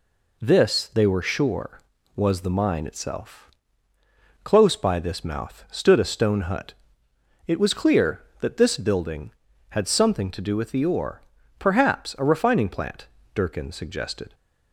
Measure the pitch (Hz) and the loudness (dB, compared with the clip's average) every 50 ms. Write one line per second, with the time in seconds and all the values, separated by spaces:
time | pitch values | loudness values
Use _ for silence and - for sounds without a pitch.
0 | _ _ _ _ _ _ _ _ 113 113 175 190 120 107 - - - - - 113 | _ _ _ _ _ _ _ _ 0 2 4 4 4 2 0 -6 -6 -2 0 2
1 | 107 101 92 90 85 - - - 147 127 92 - - - - - _ _ _ _ | 2 4 2 0 -2 -4 -2 -2 -2 -2 -2 -4 -8 -10 -16 -20 _ _ _ _
2 | _ _ _ - 101 101 98 87 95 92 90 95 104 101 85 78 76 - - - | _ _ _ -2 0 0 0 -2 -4 -2 -2 0 0 0 -2 -4 -6 -8 -10 -10
3 | - - 71 - - - - - - _ _ _ _ _ _ _ _ _ _ _ | -10 -8 -10 -10 -12 -16 -20 -20 -20 _ _ _ _ _ _ _ _ _ _ _
4 | _ _ _ _ _ _ _ _ _ - - 214 220 180 - - - 98 90 87 | _ _ _ _ _ _ _ _ _ 4 6 6 6 6 4 0 0 0 0 0
5 | 85 87 82 - - 82 76 71 58 - - - - _ - - - 190 190 127 | -2 -4 -8 -6 -8 -6 -6 -6 -8 -10 -16 -20 -20 _ -14 0 4 4 4 6
6 | - - - - 117 104 104 104 90 87 98 - - - - _ _ _ _ _ | 4 -2 0 0 0 0 0 -2 -2 -4 -6 -6 -8 -12 -20 _ _ _ _ _
7 | _ _ _ _ _ _ _ _ _ - 165 - 202 202 - - - 311 285 131 | _ _ _ _ _ _ _ _ _ -4 0 0 0 0 0 0 2 4 4 4
8 | 95 78 76 - - _ _ _ - 120 - - 233 240 - - 98 107 101 90 | 4 2 -2 -6 -16 _ _ _ -6 -6 2 2 2 2 2 -2 0 0 0 0
9 | 82 85 80 73 71 - _ _ _ _ _ _ _ _ - 107 101 - - - | -2 -4 -8 -8 -10 -14 _ _ _ _ _ _ _ _ -4 -4 -2 -2 0 2
10 | 220 226 202 - 98 92 - - 90 104 104 107 110 - - 131 139 175 175 104 | 2 2 2 -2 -4 -6 -6 -6 -4 -2 -2 -2 -4 -4 -4 -2 -2 -2 -2 -2
11 | 73 58 - - _ _ _ _ _ _ _ _ - 196 190 233 277 - - - | -4 -6 -10 -14 _ _ _ _ _ _ _ _ 0 2 4 4 4 2 2 -2
12 | - - - - 135 143 156 151 - 240 247 170 110 95 - - 80 - - - | -8 -16 -8 -2 2 2 2 2 2 2 2 2 0 0 -4 -6 -8 -8 -10 -14
13 | - _ _ - _ _ _ - 95 85 - 80 71 69 - - 82 80 - 73 | -20 _ _ -20 _ _ _ -2 -2 -2 -4 -8 -10 -10 -10 -12 -12 -10 -8 -8
14 | - - - - - - _ _ _ _ _ _ _ _ | -8 -8 -10 -12 -14 -16 _ _ _ _ _ _ _ _